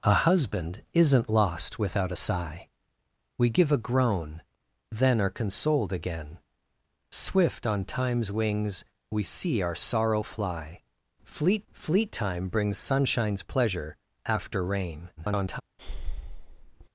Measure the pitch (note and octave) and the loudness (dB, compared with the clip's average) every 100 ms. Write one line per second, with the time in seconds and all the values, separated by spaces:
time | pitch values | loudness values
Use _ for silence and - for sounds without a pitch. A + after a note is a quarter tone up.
0 | - G2+ D#3+ F3+ A#2+ G2 E2 F#2+ - E3 | 4 4 4 4 2 -2 -4 -8 -2 2
1 | D#3+ C3+ A2 A2 G2 F2+ - - G2+ G#2 | 6 4 4 2 2 0 -6 -2 -2 0
2 | F#2 F2 - F2+ E2 E2 - _ _ _ | 0 0 0 0 -4 -8 -14 _ _ _
3 | _ _ _ - A#2+ A#2+ D#3 C#3 A2 C3 | _ _ _ 0 2 4 2 2 2 2
4 | B2+ F#2+ D#2 D#2+ _ _ _ _ _ G#2+ | 2 0 -2 -10 _ _ _ _ _ 0
5 | C3 A#2+ G2 - G#2+ - D3+ D3+ G2 F2+ | 2 4 2 0 -2 0 0 0 0 -2
6 | F2 E2 D2+ E2 _ _ _ _ _ _ | -4 -6 -8 -14 _ _ _ _ _ _
7 | _ - - F#3+ E3+ - A#2 G#2 F#2+ - | _ -4 0 2 2 0 -2 0 -2 -2
8 | B2+ A#2+ G#2 G#2 A2 G#2 G#2 G2 - _ | 0 0 0 0 0 0 -2 -4 -10 _
9 | _ G#2+ G2 - F3+ A#2 F2 - - A2+ | _ -2 0 0 0 0 0 0 0 2
10 | A2+ G#2+ G#2+ - G2 E2 D#2 E2 _ _ | 2 0 -2 -4 -4 -4 -8 -16 _ _
11 | _ _ - - D#3 G#3+ _ - - F3+ | _ _ -20 -2 0 0 _ -12 0 0
12 | A3+ - G#2 F2 F#2 G#2+ G#2 G2 - C3+ | 0 -2 -2 -2 0 0 2 0 2 2
13 | C3+ - G#2+ G2+ - C3+ A#2+ F#2 D2+ - | 2 0 0 -2 -2 0 0 -2 -8 -12
14 | _ _ - A2 - G2+ F2+ G2 F2+ D2+ | _ _ -4 -4 -2 -4 -2 -2 -4 -8
15 | F2 - G#2 G#2 F#2+ - _ _ - - | -14 -8 -2 -2 -2 -6 _ _ -8 -4
16 | - - - - - - - - - | -2 -4 -6 -10 -12 -18 -20 -20 -20